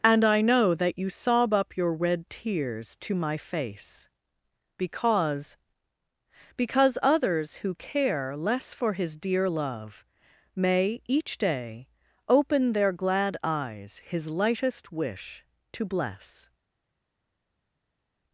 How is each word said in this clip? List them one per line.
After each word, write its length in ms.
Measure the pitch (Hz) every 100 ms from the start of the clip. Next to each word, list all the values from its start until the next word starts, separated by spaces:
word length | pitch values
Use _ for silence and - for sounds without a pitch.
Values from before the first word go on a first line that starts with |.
And 200 | 226 226
I 180 | 220 214
know 320 | 220 254 208
that 240 | 165 175 -
you 120 | 190
sob 440 | - - 240 240
up 240 | 208 196 -
your 160 | 175
red 340 | 160 175 175 165
tears 680 | - 226 185 131 113 117 -
to 120 | -
my 240 | 185 156 151
face, 720 | - 170 123 98 - - - _ _ _ _ _ _ -
because 800 | 185 - 233 208 160 143 143 - _ _ _ _ _ _ _ _ - -
because 400 | 240 269 269 240
others 540 | 269 311 233 160 151 -
who 180 | 196
care 600 | 175 - 285 269 151 131
less 380 | 143 175 254 -
for 200 | - 226
his 220 | 185 170
dear 320 | 156 196 185 190
Love 600 | 160 143 117 107 - _ _ _ _ _ -
may, 460 | 185 185 190 226 -
each 320 | 277 - -
day, 520 | 196 135 120 113 131 _ _ _ -
open 440 | 262 285 285 254
their 200 | 208 202
glad 440 | 180 185 190 202 180
eyes 580 | 170 156 127 107 101 -
his 240 | - 175 156
lightest 640 | 160 214 233 262 - -
wish 520 | 160 139 92 - - _ _ _
to 100 | -
bless. 680 | 202 185 127 101 - - - _ _ _ _ _ _ _ _ _ _ _ _ _ _ _ _ _ _